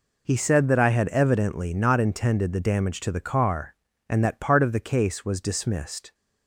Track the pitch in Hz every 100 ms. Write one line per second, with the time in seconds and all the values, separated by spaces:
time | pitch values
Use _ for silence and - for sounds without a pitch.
0 | _ _ - 131 - 151 139 127 120 117
1 | 107 135 139 113 104 - 87 87 117 127
2 | 90 98 120 110 92 92 104 101 95 85
3 | - 87 - 135 113 82 71 _ _ _
4 | _ 113 110 - - 143 131 113 - 135
5 | 101 - 104 95 101 - - 92 67 -
6 | - _ _ _